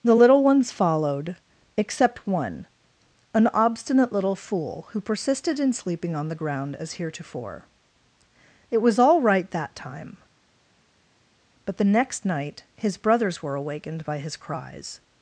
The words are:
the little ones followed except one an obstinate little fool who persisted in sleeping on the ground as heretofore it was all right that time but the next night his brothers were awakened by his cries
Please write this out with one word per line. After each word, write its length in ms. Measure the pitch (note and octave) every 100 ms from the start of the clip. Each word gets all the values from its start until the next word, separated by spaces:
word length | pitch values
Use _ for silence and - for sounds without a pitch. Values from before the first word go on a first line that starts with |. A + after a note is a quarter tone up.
the 120 | A#3
little 280 | A3+ A#3+ C#4
ones 300 | C#4 C#4 A#3+
followed 640 | - F3+ D#3+ D3+ C#3 D#3 F3+ _ _ _
except 500 | - G#3 - B3 -
one 420 | - F3+ - B2 - _ _ _ _ _ _
an 140 | A3+ A3+
obstinate 640 | - A3+ A3+ - C4 B3+
little 240 | G#3 F#3+ F#3+
fool 500 | - F#3+ C#3 E3 -
who 80 | G#3+
persisted 580 | - G#3+ - C4+ F4 C#4+
in 140 | C4+
sleeping 420 | A#3 F3+ E3+ F3
on 140 | D#3 D#3
the 80 | D#3+
ground 400 | D#3 C#3 C#3 C#3
as 160 | D#3+
heretofore 720 | - E3 - D#3 C#3 A2 D#2+ - _ _ _ _ _ _ _ _ _ _
it 120 | A3+
was 160 | A#3 G3+
all 240 | B3+ E4+
right 280 | A#3 F#3+ F3
that 220 | E3+ D3+
time 440 | - C3+ D3 - - _ _ _ _ _ _ _ _ _ _ _ _ _ _
but 120 | - F#3+
the 80 |
next 400 | G3+ G#3+ B3 -
night 400 | F#3+ D#3 C#3+ - _
his 220 | _ G#3+ F3
brothers 440 | G#3+ A#3 G#3 E3
were 140 | D3+
awakened 480 | C#3 C#3+ D3 - D#3+
by 140 | D#3 D3+
his 180 | D3+
cries 640 | - - C3+ C3 C#3 C#3 - _ _